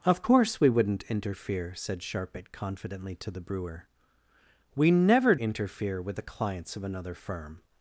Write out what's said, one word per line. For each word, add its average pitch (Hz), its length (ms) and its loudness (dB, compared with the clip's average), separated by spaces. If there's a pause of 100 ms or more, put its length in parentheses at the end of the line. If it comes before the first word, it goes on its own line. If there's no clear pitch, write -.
"Of 180 200 2
course 247 400 4
we 143 80 8
wouldn't 104 420 2
interfere," 95 640 -4
said 90 280 -8
Sharpit - 500 -8
confidently 95 640 -8
to - 140 -10
the 90 100 -10
brewer. 87 480 -8 (840)
"We 156 180 4
never 202 440 6
interfere 104 680 -4
with 95 140 -6
the 107 60 -6
clients 95 560 -6
of 98 80 -8
another 92 280 -6
firm. 80 480 -10 (200)